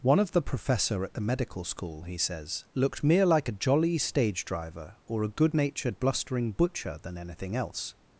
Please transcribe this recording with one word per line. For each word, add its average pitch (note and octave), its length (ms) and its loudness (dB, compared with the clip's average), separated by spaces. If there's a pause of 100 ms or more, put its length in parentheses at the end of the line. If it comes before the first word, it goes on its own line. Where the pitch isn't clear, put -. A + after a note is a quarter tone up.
One C3+ 160 6
of G3+ 140 2
the F3 100 4
professor A2+ 640 0
at F#2 100 -6
the A2 80 -4
medical A2+ 420 -2
school, D#2+ 400 -8
he F2 140 -8
says, D#2+ 560 -6
looked B2+ 300 0
mere E3 200 6
like D#3+ 280 4
a A#2+ 40 -2
jolly D#3 460 2
stage A2+ 460 0
driver E2 600 -8
or A2 180 0
a G#2+ 40 -2
good D#3 280 2
natured, C#3+ 460 0
blustering B2 520 0
butcher G2 500 -2
than F2+ 140 -8
anything F2 400 -6
else. - 400 -6 (240)